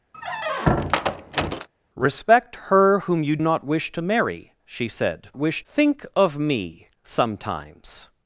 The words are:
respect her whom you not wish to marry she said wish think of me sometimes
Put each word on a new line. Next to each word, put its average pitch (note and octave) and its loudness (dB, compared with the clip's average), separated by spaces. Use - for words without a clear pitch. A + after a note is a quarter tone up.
respect C#3+ 2
her G3 4
whom E3+ 0
you D3+ 0
not D#3+ 0
wish D3+ -2
to E3+ -6
marry E3+ -2
she - -6
said F#2 -4
wish D3+ -2
think D4 0
of F3+ 4
me B2+ -4
sometimes F#2+ -4